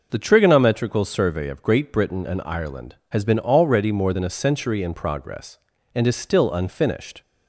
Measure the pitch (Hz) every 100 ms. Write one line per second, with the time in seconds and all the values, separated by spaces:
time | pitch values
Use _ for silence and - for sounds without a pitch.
0 | _ 113 - 220 196 147 123 107 117 107
1 | 98 - 92 78 71 69 - 120 147 110
2 | 101 92 90 92 - 85 78 67 62 -
3 | _ 110 101 110 - 143 165 113 107 104
4 | 95 92 92 - 139 147 123 107 87 82
5 | 85 73 57 50 - - _ _ _ 120
6 | 120 - - 190 113 85 90 - 139 -
7 | - - _ _